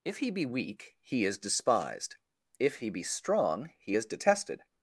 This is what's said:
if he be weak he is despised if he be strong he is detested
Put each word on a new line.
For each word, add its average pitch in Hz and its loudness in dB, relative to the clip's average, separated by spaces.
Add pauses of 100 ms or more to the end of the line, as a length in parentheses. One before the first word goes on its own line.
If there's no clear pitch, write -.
if 190 -6
he 254 -2
be 185 -2
weak - -6
he 120 0
is 98 0
despised 92 0 (440)
if 139 2
he 113 -4
be 87 -6
strong 127 0
he 101 0
is 110 2
detested - 0 (220)